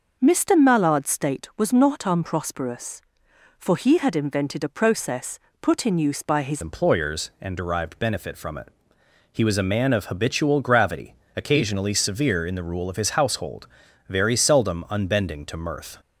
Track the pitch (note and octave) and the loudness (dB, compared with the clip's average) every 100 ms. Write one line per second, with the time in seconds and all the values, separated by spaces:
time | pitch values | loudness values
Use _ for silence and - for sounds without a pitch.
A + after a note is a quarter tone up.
0 | _ _ C4 F4 - F4+ C4+ A#3 E3+ D3+ | _ _ 4 4 4 6 8 6 4 2
1 | C3+ - D3 C3+ - - A3 B3 C#4 C#4+ | 0 -2 -2 -4 -10 -4 2 4 4 2
2 | G3+ E3+ D#3+ D#3+ - - B2+ A#2+ - - | -2 -2 0 -4 -4 -6 -6 -6 -12 -16
3 | _ _ _ _ _ _ - E3+ B3 E4+ | _ _ _ _ _ _ 0 2 4 4
4 | C4+ D#3+ C#3+ C#3+ C#3+ D3+ C#3+ - A3 A3 | 4 0 -2 -2 -2 -4 -6 0 0 0
5 | - B2+ - - _ _ - - A#3 F3 | -4 -6 -8 -14 _ _ -2 0 0 2
6 | D3 C#3 - D3 C3+ D3 D#2+ - F3 G2+ | 0 -2 0 0 0 -6 -8 -2 2 2
7 | D2+ D#2 - _ F#2+ F2+ F2 E2+ E2 - | 0 -6 -10 _ -8 -6 -4 -4 -4 -4
8 | A#2 G2+ - - E2+ C#2+ A1+ _ _ _ | -4 -4 -6 -10 -10 -10 -14 _ _ _
9 | _ _ _ - A2 G2+ F#2+ G#2+ C3 A2+ | _ _ _ 0 0 2 0 0 0 0
10 | - F#2 A#2 - D3+ C#3+ B2+ A#2+ G2 D#2 | -2 -4 -2 0 0 0 2 2 2 -2
11 | A#1 _ _ - - C#3+ G#2+ G2 G2+ G2+ | -12 _ _ -10 0 0 2 -2 0 0
12 | - G2 C#3+ F2+ E2 F#2 E2+ F2 F#2 F#2 | -2 -2 0 0 -2 -6 -4 -6 -4 -4
13 | G#2 - C3+ - D#2 A1 - _ _ _ | -2 0 0 -2 -8 -12 -18 _ _ _
14 | - F#2+ G#2 A#2+ - D3 G2 E2+ E2 G#2 | -4 0 2 2 4 4 4 -4 -4 -4
15 | F#2+ G#2 F#2 D2+ C#2+ E2 E2 D#2 - - | 0 0 0 -6 -10 -10 -8 -10 -14 -20
16 | _ _ | _ _